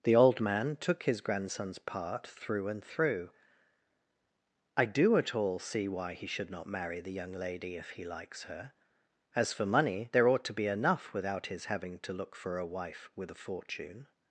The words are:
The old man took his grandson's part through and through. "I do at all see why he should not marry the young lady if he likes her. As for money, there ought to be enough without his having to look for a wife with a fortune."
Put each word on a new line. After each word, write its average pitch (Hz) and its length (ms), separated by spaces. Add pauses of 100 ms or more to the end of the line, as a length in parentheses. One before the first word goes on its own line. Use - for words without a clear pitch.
The 113 120
old 123 240
man 107 380
took - 260
his 117 180
grandson's 98 560
part 95 480
through 101 420
and 104 160
through. 107 460 (1500)
"I 127 100
do 160 320
at - 180
all 95 240
see 104 280
why 90 260
he 92 120
should 90 240
not 85 180
marry 87 340
the 92 100
young 92 220
lady 90 420
if 85 160
he - 120
likes 85 400
her. 90 300 (600)
As 120 180
for 107 120
money, 113 460
there 123 160
ought 127 180
to 117 80
be 104 140
enough 120 460
without 98 340
his 87 180
having 92 340
to - 140
look 92 220
for 90 220
a 90 80
wife 87 500
with 92 140
a 90 60
fortune." 90 720 (240)